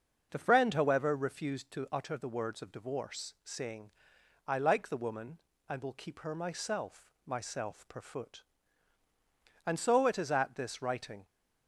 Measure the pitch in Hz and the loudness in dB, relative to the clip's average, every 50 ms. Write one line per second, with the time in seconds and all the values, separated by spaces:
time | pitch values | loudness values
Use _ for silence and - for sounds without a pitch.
0 | _ _ _ _ _ _ - 147 - - 233 262 254 233 180 156 151 139 135 135 | _ _ _ _ _ _ -10 -2 6 8 8 8 8 6 4 4 6 6 6 6
1 | 131 147 151 135 135 131 - - 160 143 139 127 - _ - 147 131 - 151 139 | 4 2 2 2 -2 -4 -4 -4 -4 -4 -4 -6 -8 _ -6 -6 -4 -2 -4 -6
2 | - - 160 131 147 127 113 120 113 113 110 - - 95 - 117 101 127 139 131 | -4 -4 -8 -6 -6 -6 -2 -2 -2 -2 -4 -6 -12 -12 -12 -10 -8 -4 -4 -4
3 | 117 - - - - - - _ _ - - - 135 117 110 110 107 107 _ _ | -4 -6 -8 -10 -10 -12 -14 _ _ -12 -8 -6 -6 -6 -6 -10 -14 -18 _ _
4 | _ - _ _ _ _ _ _ _ - 139 131 139 151 196 226 - - 151 123 | _ -20 _ _ _ _ _ _ _ -2 0 4 6 6 4 4 2 -4 -4 -2
5 | 117 113 110 110 113 123 160 - _ _ _ _ _ - 143 131 139 135 127 - | -2 -4 -4 -4 -10 -10 -14 -16 _ _ _ _ _ -8 -8 -6 -6 -8 -8 -8
6 | - 165 143 - - 160 156 165 170 180 160 - - - 214 196 120 95 - - | -14 -14 -12 -8 -8 -8 -6 -4 -6 -6 -6 -6 -4 -2 -2 -2 -2 -6 -10 -18
7 | - _ _ _ _ - 131 120 113 - - 139 110 104 - - - _ - 110 | -20 _ _ _ _ -6 -6 -6 -4 -6 -4 -4 -4 -4 -6 -10 -20 _ -12 -12
8 | - - - 139 113 - - - _ _ _ _ _ _ _ _ _ _ _ _ | -12 -8 -8 -8 -8 -8 -14 -20 _ _ _ _ _ _ _ _ _ _ _ _
9 | _ _ _ _ _ _ _ _ _ - _ _ _ 170 165 165 - 240 240 254 | _ _ _ _ _ _ _ _ _ -20 _ _ _ -4 -2 0 4 6 6 8
10 | 269 247 208 202 170 127 151 135 135 135 123 - 127 113 - - 135 127 127 123 | 6 6 2 2 0 2 4 2 2 2 -2 -6 -6 -6 -6 -4 -2 -2 -2 -2
11 | - - 110 101 98 _ _ _ _ _ _ _ _ | -4 -10 -12 -14 -14 _ _ _ _ _ _ _ _